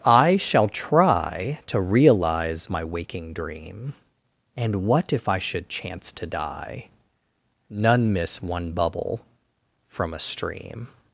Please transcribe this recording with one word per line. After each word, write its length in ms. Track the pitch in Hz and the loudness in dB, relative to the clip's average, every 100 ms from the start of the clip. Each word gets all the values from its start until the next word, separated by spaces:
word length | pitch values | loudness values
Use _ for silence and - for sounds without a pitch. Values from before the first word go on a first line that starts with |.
I 320 | 131 120 156 190 | 6 6 6 2
shall 300 | - 127 107 | 2 2 2
try 920 | - - 156 185 90 78 82 104 151 - | -2 2 4 4 2 -2 -6 -6 -8 -4
To 120 | 110 | -2
realize 920 | 92 113 147 107 82 82 82 80 - | 2 6 8 6 2 0 -2 -4 -4
my 140 | 85 | -6
waking 500 | 82 85 85 90 82 | -4 -6 -6 -10 -10
dream, 600 | 82 78 80 78 - 131 - _ _ _ _ _ - | -8 -8 -10 -14 -12 -12 -12 _ _ _ _ _ -4
And 280 | 117 101 | -2 0
what 280 | 98 139 - | 2 2 2
if 160 | 135 - | -2 0
I 100 | 95 | -2
should 320 | - 87 82 | -2 -6 -6
chance 420 | - 92 90 - | -10 -10 -10 -10
to 120 | - 82 | -10 -8
die? 640 | 80 76 73 - - - _ _ _ _ _ _ _ _ | -6 -6 -8 -12 -14 -16 _ _ _ _ _ _ _ _
None 420 | 104 110 123 113 | 0 4 4 4
miss 300 | 95 85 - | 0 -2 -6
one 300 | 87 87 85 | -4 -4 -4
bubble 540 | 87 82 - - 110 _ _ _ _ _ _ _ | 0 0 -2 -6 -8 _ _ _ _ _ _ _
from 240 | - 85 | -4 -4
a 60 | 80 | -4
stream." 680 | - - 85 - - - 120 _ _ | -10 -6 -6 -8 -12 -12 -14 _ _